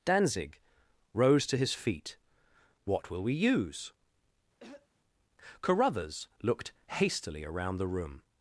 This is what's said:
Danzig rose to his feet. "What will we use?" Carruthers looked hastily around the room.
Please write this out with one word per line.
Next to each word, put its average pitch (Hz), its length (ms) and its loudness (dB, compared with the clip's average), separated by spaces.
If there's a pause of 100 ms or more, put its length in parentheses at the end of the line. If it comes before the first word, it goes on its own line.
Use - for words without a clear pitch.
Danzig 139 540 2 (560)
rose 135 320 6
to - 120 0
his 131 180 0
feet. - 420 -6 (720)
"What 95 240 -2
will 87 120 -6
we 120 120 0
use?" 175 580 -2 (1700)
Carruthers 180 640 0 (140)
looked - 320 -2 (140)
hastily - 580 -2
around 90 320 -2
the 92 100 0
room. 82 340 -4 (200)